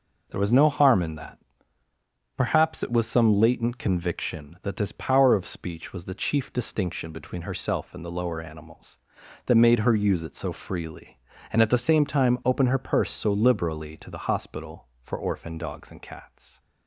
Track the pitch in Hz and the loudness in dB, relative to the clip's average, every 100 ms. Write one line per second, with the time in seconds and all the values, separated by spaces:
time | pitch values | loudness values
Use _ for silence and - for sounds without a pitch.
0 | _ _ _ 104 101 123 147 - 143 107 | _ _ _ -2 4 4 4 6 4 6
1 | 82 78 - - _ _ _ _ _ _ | 0 -6 -12 -16 _ _ _ _ _ _
2 | _ _ _ - 123 156 160 - - 117 | _ _ _ -4 0 2 2 -2 0 0
3 | 113 127 113 101 113 123 117 120 104 90 | 2 4 4 6 4 2 -2 -2 -2 0
4 | 87 85 - 80 73 85 98 - 101 - | -2 -4 -8 -8 -12 -8 -8 -4 -4 -4
5 | - 131 135 104 - - 90 82 - 90 | 0 4 6 4 0 -8 -8 -8 -8 -10
6 | 87 90 - 143 - 123 - - 90 - | -8 -6 -2 -2 -2 -4 -2 -2 -2 -4
7 | 82 80 - 90 87 92 - 87 - 80 | -10 -10 -8 -8 -6 -6 -2 -2 -4 -10
8 | 85 87 90 80 80 80 80 78 - - | -6 -4 -4 -6 -8 -12 -16 -18 -18 -20
9 | _ _ - - - 113 117 117 110 110 | _ _ -20 -14 2 6 6 6 4 2
10 | 101 90 80 - 92 82 - 92 82 80 | 2 0 -2 -6 -6 -6 -6 -4 -4 -10
11 | - _ _ - - 131 110 123 - 156 | -16 _ _ -20 -2 2 4 4 4 4
12 | 147 147 127 123 127 127 127 131 - 135 | 4 2 2 2 0 2 2 0 0 0
13 | 104 - 107 101 120 107 85 78 78 78 | 0 -2 -2 4 4 4 -2 -4 -8 -12
14 | - 87 - 104 - 87 78 80 _ _ | -12 -6 -4 -4 -4 -10 -10 -14 _ _
15 | - - 95 80 - 82 80 76 - 80 | -8 -4 -2 -4 -6 -6 -6 -8 -14 -16
16 | - 78 - _ - - _ _ | -14 -14 -16 _ -16 -16 _ _